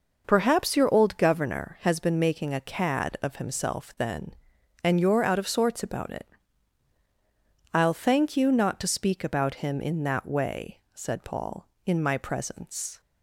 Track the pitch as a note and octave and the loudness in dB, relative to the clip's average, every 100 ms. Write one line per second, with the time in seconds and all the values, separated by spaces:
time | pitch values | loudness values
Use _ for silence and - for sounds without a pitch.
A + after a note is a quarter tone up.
0 | _ _ - G3+ G#3 E4 - C#4+ C4 A3 | _ _ 2 4 6 2 2 2 4 6
1 | G#3+ - E3 E3 C#3 C#2 C#2 - F3+ E3 | 4 4 2 4 -2 -4 -8 -4 -2 0
2 | E3+ E3 E3 D#3 D3+ C3+ - - F3+ C3+ | 0 2 2 0 -4 -6 -6 -2 -2 0
3 | - - C#3+ - A2+ - - - - - | -4 -4 -6 -6 -8 -4 -4 -4 -10 -6
4 | A#2 E2 - - _ _ _ _ F3 F3 | -6 -6 -10 -16 _ _ _ _ 2 4
5 | F3+ A3 G#3 F#3 F#3+ - A#3 A3+ - - | 4 2 2 0 -2 0 0 -2 -8 -8
6 | - - - _ _ _ _ _ _ _ | -8 -12 -14 _ _ _ _ _ _ _
7 | _ _ _ _ _ _ _ E3 E3 E3 | _ _ _ _ _ _ _ 2 2 2
8 | - C#4 D4+ - C4+ B3+ G3 - F#3 - | 2 4 2 2 4 4 2 0 -4 -2
9 | G3 F#3 D#3+ C#3+ C#3 - D3 C#3 - E3 | -2 -2 -2 0 -2 -2 -4 -2 -2 -2
10 | C#3+ C3+ - C#3+ C3 - - - _ - | -2 -2 -2 -2 -2 -4 -10 -16 _ -12
11 | - A#2 - - G#1+ - - _ - E3+ | -6 -6 -6 -8 -8 -10 -16 _ -2 0
12 | D3 C3+ - C3 - - - - - - | 0 -2 -4 -6 -6 -12 -12 -10 -10 -12
13 | _ _ | _ _